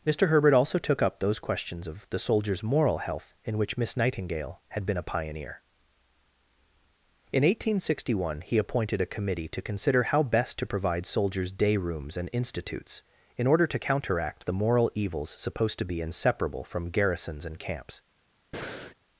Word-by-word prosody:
Mister 155 Hz, -1 st, +4 dB
Herbert 150 Hz, -3 st, +7 dB
also 140 Hz, +8 st, +5 dB
took 145 Hz, -4 st, +1 dB
up -, -, +2 dB
those 105 Hz, +2 st, +1 dB
questions 85 Hz, 0 st, -4 dB
of 90 Hz, +6 st, -11 dB
the -, -, -2 dB
soldier's 105 Hz, -2 st, +1 dB
moral 140 Hz, +5 st, +3 dB
health -, -, -7 dB
in 110 Hz, -, -3 dB
which 110 Hz, +3 st, 0 dB
Miss 120 Hz, -2 st, +1 dB
Nightingale 95 Hz, -, -2 dB
had 105 Hz, -, -5 dB
been 95 Hz, 0 st, -1 dB
a 90 Hz, -, -3 dB
pioneer. 80 Hz, -3 st, -6 dB, 1.7 s
In 135 Hz, -, +3 dB
eighteen 210 Hz, +4 st, +3 dB
sixty 140 Hz, -, 0 dB
one 80 Hz, -5 st, -3 dB
he 110 Hz, +6 st, -1 dB
appointed 110 Hz, 0 st, 0 dB
a 95 Hz, -, +2 dB
Committee 95 Hz, -6 st, -4 dB
to -, -, -5 dB
consider 125 Hz, +5 st, +2 dB
how 145 Hz, +6 st, +3 dB
best 120 Hz, -2 st, +1 dB
to -, -, -2 dB
provide 90 Hz, -3 st, -1 dB
soldiers' 95 Hz, -2 st, 0 dB
day 105 Hz, +2 st, +3 dB
rooms 80 Hz, -4 st, -5 dB
and 90 Hz, 0 st, -5 dB
institutes, 120 Hz, -8 st, -3 dB, 0.3 s
in 120 Hz, -, 0 dB
order 160 Hz, +5 st, +6 dB
to -, -, -2 dB
counteract 135 Hz, -, -1 dB
the 90 Hz, -, -1 dB
moral 115 Hz, +4 st, +3 dB
evils 90 Hz, -8 st, -3 dB
supposed 110 Hz, -1 st, -1 dB
to 115 Hz, -, -1 dB
be 85 Hz, -2 st, -4 dB
inseparable 80 Hz, +2 st, 0 dB
from 85 Hz, 0 st, -6 dB
garrisons 85 Hz, -6 st, +1 dB
and 80 Hz, 0 st, -9 dB
camps. -, -, -7 dB
105 Hz, 170 wpm, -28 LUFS, 85-125 Hz, 1.7 s, Herbert